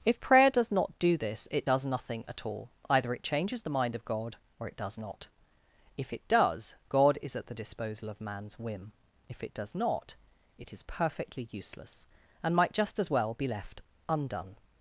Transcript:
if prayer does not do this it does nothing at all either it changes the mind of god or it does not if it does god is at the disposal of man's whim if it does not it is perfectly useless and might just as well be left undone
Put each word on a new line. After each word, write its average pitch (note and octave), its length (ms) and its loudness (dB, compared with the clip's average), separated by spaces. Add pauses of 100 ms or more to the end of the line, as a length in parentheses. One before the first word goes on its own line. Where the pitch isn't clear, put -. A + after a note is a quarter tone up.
if A#3+ 160 2
prayer C4 300 8
does A#3+ 220 2
not F#3+ 260 0
do F3 180 4
this A2 360 -2
it - 160 0
does C3 200 2
nothing B2 440 -4
at - 180 -8
all G#2 240 -6 (180)
either B2 240 4
it A#2+ 120 -6
changes G3 380 -2
the D#3+ 80 -6
mind B2 260 0
of - 80 -8
god A2 320 -4 (240)
or A2+ 80 -6
it - 80 -12
does G2+ 200 -4
not A2 300 -10 (720)
if - 160 -6
it - 160 -10
does A#2 480 4 (120)
god C#3 320 6
is C#3 140 -4
at A2+ 120 -6
the A#2 80 -10
disposal A2 540 -4
of G#2 120 -10
man's G#2 400 -8
whim G#2 320 -6 (360)
if - 140 -10
it - 100 -8
does G#2+ 220 -6
not F3+ 400 -2 (420)
it - 160 -12
is - 120 -6
perfectly - 680 -4
useless - 540 -4 (380)
and E3 120 2
might F3 180 4
just - 260 0
as G3 100 0
well A#2 240 2
be C3+ 140 -2
left G#2+ 340 -6 (260)
undone A2 500 -4 (240)